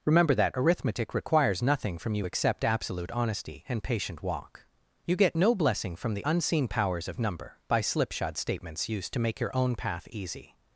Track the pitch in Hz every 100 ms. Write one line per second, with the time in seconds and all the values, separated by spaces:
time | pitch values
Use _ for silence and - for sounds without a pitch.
0 | - 160 160 107 92 127 147 175 127 -
1 | 113 - - 156 127 92 123 143 104 85
2 | 117 104 92 - 127 - 120 110 - 90
3 | 87 120 113 104 - 76 - 117 - 113
4 | - 80 92 80 - - _ _ _ _
5 | - 175 190 160 196 214 143 101 95 85
6 | 117 101 139 170 - 160 131 - 98 87
7 | 85 87 113 85 - - _ 120 - 160
8 | 135 - 82 78 - 98 82 80 - 107
9 | - 123 113 - 110 127 127 120 117 87
10 | - 110 92 - - _ _